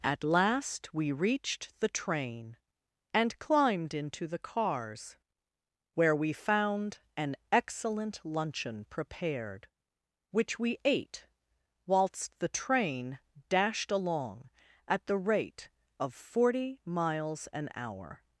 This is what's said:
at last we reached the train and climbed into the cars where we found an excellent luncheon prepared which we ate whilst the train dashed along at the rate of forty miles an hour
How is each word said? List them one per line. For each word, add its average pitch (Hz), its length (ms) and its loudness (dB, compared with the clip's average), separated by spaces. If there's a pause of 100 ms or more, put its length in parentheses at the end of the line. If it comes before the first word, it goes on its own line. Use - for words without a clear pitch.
at 139 200 0
last 190 680 2
we 156 180 0
reached 196 680 -2
the 220 80 2
train 117 680 -4 (560)
and 226 240 2
climbed 226 560 2
into 147 320 -4
the 165 140 -6
cars 127 800 -4 (760)
where 165 220 6
we 151 180 0
found 208 680 0 (160)
an 143 200 -2 (160)
excellent 214 720 0
luncheon 156 680 -4
prepared 123 760 -6 (640)
which - 260 0
we 233 260 -2
ate - 440 0 (580)
whilst 190 540 0
the 175 80 0
train 135 720 -2 (300)
dashed 202 420 2
along 156 580 -2 (380)
at 190 180 0
the 202 120 2
rate 185 520 0 (300)
of 131 140 -2
forty 254 720 0
miles 156 680 -2
an 151 220 -4
hour 101 480 -10 (160)